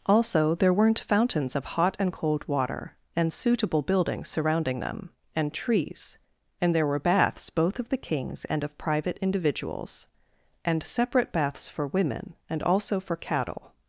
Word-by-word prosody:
Also 175 -7 +4
there 185 +1 +4
weren't 220 +3 +4
fountains 205 - +1
of 140 - -2
hot 175 +3 +1
and 190 -2 +1
cold 155 -4 -2
water, 135 -3 -2 0.2
and 165 -1 +2
suitable 225 -8 +2
buildings 180 +4 0
surrounding 155 -4 0
them, 200 - -7 0.2
and 155 -1 0
trees, 205 - -2 0.4
and 175 -1 +3
there 160 -2 +3
were 145 0 0
baths 175 +6 +2
both 170 +8 0
of 240 - -4
the 265 - +1
kings 155 - -4
and 150 - -2
of 150 0 -6
private 155 +3 -1
individuals, 190 -6 -2 0.6
and 165 -2 0
separate 245 +1 +2
baths 145 -4 0
for 145 -2 -3
women, 190 +2 -2
and 160 -1 -3
also 195 +2 +2
for 175 -3 -4
cattle. 145 -6 -4
170 Hz, 160 wpm, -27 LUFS, 150-195 Hz, 0.6 s, Also